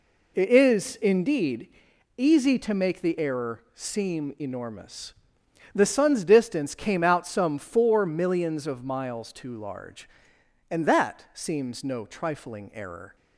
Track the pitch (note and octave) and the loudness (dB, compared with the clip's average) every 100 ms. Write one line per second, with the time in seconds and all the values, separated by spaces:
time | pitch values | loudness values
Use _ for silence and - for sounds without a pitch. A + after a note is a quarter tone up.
0 | _ _ _ - F#3+ B3 C4+ G#3+ - - | _ _ _ -4 6 6 8 4 -2 -2
1 | G3+ F#3+ F#3 D4 D#3 A#2 - _ _ _ | 0 2 0 0 0 -4 -10 _ _ _
2 | _ - C4+ D#4+ B3+ B3 - G3 F#3 E3+ | _ -2 4 4 4 0 0 0 0 0
3 | E3+ E3 D3 B2+ A#2 A2+ _ - - G#3+ | -2 -2 -2 -2 -4 -8 _ -14 -8 -4
4 | G3 E3 C#3+ - C#3+ B2+ A#2 G#2 - - | -2 -4 -6 -6 -8 -6 -8 -12 -16 -16
5 | - _ _ _ _ _ - - G3+ - | -18 _ _ _ _ _ -10 2 2 4
6 | D4 C4 E3 A3 A3 E3 C#3+ - G#3+ F#3 | 2 2 8 6 6 -4 -6 -6 -2 2
7 | E3+ F3 - - F3 C#3+ - A3+ A#3 A3 | 4 2 0 -2 -2 -2 -2 2 4 4
8 | F#3+ D#3 F3+ F3+ E3+ D#3 D3 B2+ C3 C3 | 2 0 0 0 -2 -4 -6 -8 -6 -6
9 | C3 A#2 A2 - B2+ A2+ G2+ F#2+ F#2+ - | -6 -8 -12 -14 -12 -10 -10 -12 -14 -18
10 | - _ _ _ _ _ _ E3 D#3+ D#4 | -20 _ _ _ _ _ _ -2 2 2
11 | A2 - - - - D3+ B2+ A2+ C#3 B2+ | 0 -6 -20 -12 -6 -4 -6 -8 -6 -6
12 | G2+ - E3+ D3 C3 G#2+ G2+ A2 F#2+ F2 | -8 -8 -6 -6 -10 -14 -14 -12 -12 -12
13 | F#2+ _ _ | -18 _ _